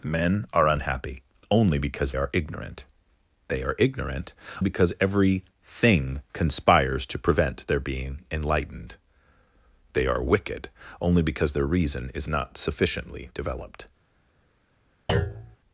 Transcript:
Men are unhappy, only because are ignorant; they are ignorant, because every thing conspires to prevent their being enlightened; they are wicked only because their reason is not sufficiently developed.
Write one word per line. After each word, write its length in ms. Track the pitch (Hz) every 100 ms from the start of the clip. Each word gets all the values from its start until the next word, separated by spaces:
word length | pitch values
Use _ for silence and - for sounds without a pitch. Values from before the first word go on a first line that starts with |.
Men 420 | 73 82 85 101 117
are 140 | 85 76
unhappy, 540 | 73 69 65 - 64 _ _ -
only 280 | 104 104 71
because 380 | 69 - 67
are 140 | 69 69
ignorant; 520 | 76 76 - - - - _ _ _ _ _ -
they 140 | 65
are 120 | 67 -
ignorant, 540 | 135 135 65 67 - - - -
because 320 | 95 - 90 -
every 440 | 95 101 98 92 - _
thing 580 | - - 120 87 65 67 -
conspires 720 | - 82 - - 85 67 67 -
to 100 | -
prevent 500 | - 80 73 64 -
their 120 | 71
being 400 | 69 65 67 69 -
enlightened; 680 | 78 73 76 71 - - - _ _ _ _ _ _ _ _ _
they 140 | - 64
are 140 | 62
wicked 480 | 64 104 - - - _ - -
only 220 | 87 87
because 320 | 80 76 82
their 120 | 73 69
reason 460 | 90 76 67 64
is 140 | - -
not 300 | 76 - -
sufficiently 720 | - - 90 - - - -
developed. 540 | - 78 65 - - - _ _ _ _ _ _ _ _ _ _ _ - - - - - - _